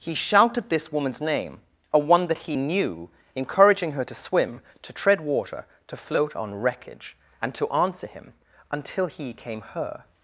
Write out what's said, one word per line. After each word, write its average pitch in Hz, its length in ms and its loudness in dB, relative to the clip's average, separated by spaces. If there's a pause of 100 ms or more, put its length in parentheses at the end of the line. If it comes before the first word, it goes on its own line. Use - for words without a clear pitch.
He 165 140 -6
shouted 226 560 4
this 156 200 0
woman's 139 300 -2
name 120 400 -2 (320)
a 151 60 6
one 170 260 6
that 160 140 -2
he 151 180 -4
knew 135 540 -2 (260)
encouraging 190 560 4
her 139 140 -4
to - 100 -12
swim, 120 460 -2 (200)
to - 120 -18
tread 202 260 2
water, 135 460 -2 (220)
to - 100 -12
float 147 400 -2
on 104 180 -4
wreckage, - 640 -6 (240)
and 123 140 -2
to 147 140 0
answer 175 380 -2
him, - 260 -18 (380)
until 151 360 -4
he 143 280 -8
came 113 300 -10
her. - 440 -10 (180)